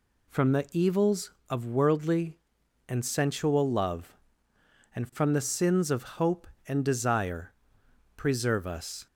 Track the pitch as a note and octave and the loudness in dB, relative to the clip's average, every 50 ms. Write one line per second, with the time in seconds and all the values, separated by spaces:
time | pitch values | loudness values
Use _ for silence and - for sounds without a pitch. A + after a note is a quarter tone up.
0 | _ _ _ _ _ _ - - C3+ C3 C#3 C#3+ C#3+ - - E3+ F3+ F#3+ F3+ G3+ | _ _ _ _ _ _ 0 2 2 4 4 2 0 -2 -2 0 2 2 2 4
1 | G3+ G#3 G#3 F3+ - - _ _ _ _ C3+ B2 A#2 A#2 A#2 C3 C#3+ D3+ D#3 D3+ | 2 2 2 0 -4 -12 _ _ _ _ -8 -6 -6 -2 0 2 4 4 4 2
2 | D3+ D#3+ E3 E3+ E3+ E3 D#3 _ _ _ _ _ _ _ _ _ _ - C3 B2 | 2 0 0 0 -2 -4 -8 _ _ _ _ _ _ _ _ _ _ -4 -4 -4
3 | A#2 - - - C#3+ C#3+ C#3 - - D3+ C#3+ C#3+ C#3+ C3+ B2 G#2 F#2+ F#2 F2 E2+ | -4 -2 -2 0 0 0 0 0 0 2 2 2 2 2 0 0 0 0 -4 -6
4 | E2+ - - _ _ _ _ _ _ _ _ _ _ _ _ _ _ _ _ A#2+ | -10 -16 -20 _ _ _ _ _ _ _ _ _ _ _ _ _ _ _ _ -8
5 | A#2+ - _ - D3+ D3 D3 C#3+ C3+ - - - F3+ F3 F3+ F#3 F3+ D3 C#3 A#2+ | -8 -8 _ -2 0 2 2 0 0 -2 -2 0 2 2 2 2 2 0 0 -2
6 | - - - - E3 E3+ F3 F3 - - - _ _ - C3+ C#3+ C3+ C3+ C3 A#2 | -2 -10 -4 0 0 0 0 -2 -8 -20 -20 _ _ -4 -2 0 0 0 0 0
7 | A2+ B2 A#2 A2 G2 F2+ F2 E2 E2+ - _ _ _ _ _ _ _ _ _ _ | 0 2 2 2 0 -2 -4 -6 -10 -14 _ _ _ _ _ _ _ _ _ _
8 | _ _ _ - - D3 C3+ A#2+ A#2 B2 A2+ G#2 E2+ F#2 E2+ D#2+ - - - - | _ _ _ -4 -2 -2 0 0 2 0 0 0 0 -4 -8 -6 -8 -10 -12 -14
9 | - _ _ | -16 _ _